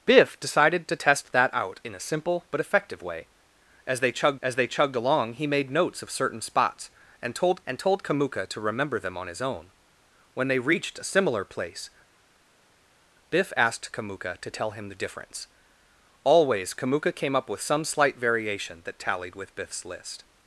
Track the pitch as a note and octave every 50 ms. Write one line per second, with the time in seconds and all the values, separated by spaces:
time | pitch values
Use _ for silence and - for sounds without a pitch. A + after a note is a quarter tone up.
0 | _ - C4 B3 D3 - - _ - C3+ - D#3+ D3 D#3+ E3+ F3+ D#3+ - E3+ -
1 | - - C#3+ - - - - B2+ B2+ B2+ - B2 A2 F#2 - - - A#2 G2+ F#2
2 | - - D#3+ D#3 D3+ F3 F3 F3 - _ - C#3+ D#3 - - G3 - - - F2+
3 | F2 F2 E2 E2 - _ _ _ _ _ _ _ _ _ _ _ _ - C3 A#2+
4 | C3 B2 A#2+ - - D3 C#3 C3 - B2+ B2 B2+ B2 A#2 - - D3+ C#3 B2+ B2
5 | A2+ C3 D3+ D3 A2+ A2+ A#2+ B2 D3+ D3 C#3+ C#3+ C#3 C3 C3+ D#3+ F3+ C3 - -
6 | A2 - - - C3+ - - A2+ - - _ C3 B2 - - - - - _ -
7 | - - - _ - A#2+ A#2+ - F#3 F3+ F#3 - _ - C3 - - F#3+ G3 G3
8 | - - D#3 C#3+ C#3+ C3 - G#2+ F#2+ - - A2+ G#2+ G#2+ G#2+ A#2+ D3 D3+ A#2+ G#2
9 | - F#2 F#2 F2 F#2 F2+ E2+ - B2+ C3+ A#2 E2+ D#2+ F#2 _ _ _ _ _ _
10 | _ _ _ _ _ _ _ B2+ C3 C3+ C3 C3 A#2+ C#3 E3 - - - - -
11 | - - - F#3+ G3 E3 A#2+ G#2 F#2 _ - A#2 F#2+ E2+ - - - - _ _
12 | _ _ _ _ _ _ _ _ _ _ _ _ _ _ _ _ _ _ _ _
13 | _ _ _ _ _ _ - E3+ F#3+ - - B2+ A#2+ A#2 - - - - - -
14 | A2 G2+ G2 F#2 - F#2 F2 - - A#2 - - A#2 G#2+ G2+ A2 G#2 G2+ G2 G2
15 | G#2+ F#2 - - - _ - - - _ _ _ _ _ _ _ _ _ _ _
16 | _ _ _ _ _ C3+ D3+ E3+ D#3 C3+ A#2 G2 F#2 - - - C3+ B2+ C3+ D3+
17 | - F3 - - D#3+ C#3+ C3+ C3 - - G2+ - - - D3+ D3 D#3+ - - D3+
18 | C#3+ C#3 - B2 B2 A#2+ A#2 A2+ A2 G#2+ G2+ G2 - - F2 E2+ F2 G2 - _
19 | - A2+ G2 F#2 F2+ F2+ F2+ F#2+ F#2+ - _ - F2+ - - - - F2+ F2 E2+
20 | - - - - - _ _ _ _